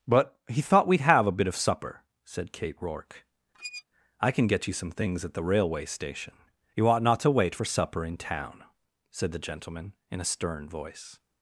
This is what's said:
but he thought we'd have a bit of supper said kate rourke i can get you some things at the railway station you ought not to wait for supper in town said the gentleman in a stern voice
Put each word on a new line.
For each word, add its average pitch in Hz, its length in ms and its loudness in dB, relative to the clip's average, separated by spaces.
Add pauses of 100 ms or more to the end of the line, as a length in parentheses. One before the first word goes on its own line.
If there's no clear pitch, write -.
but 123 400 4
he 120 140 -2
thought - 260 6
we'd 180 140 4
have 135 260 6
a 101 40 4
bit 95 160 0
of 92 80 -2
supper - 480 -2 (220)
said - 280 -8
kate 80 280 -8
rourke 80 440 -10 (960)
i 123 120 2
can 120 160 2
get - 200 0
you 95 60 -4
some 90 180 -8
things 90 340 -4
at 80 100 -10
the 85 80 -4
railway 85 420 0
station - 500 -10 (420)
you 110 100 4
ought 117 160 4
not 117 180 4
to 147 100 4
wait 110 260 2
for - 100 -6
supper - 400 -2
in 85 140 -8
town - 480 -8 (460)
said 87 200 -4
the 85 80 -8
gentleman 82 540 -10 (160)
in 92 120 -6
a 90 100 -4
stern 78 360 -4
voice 78 520 -12 (220)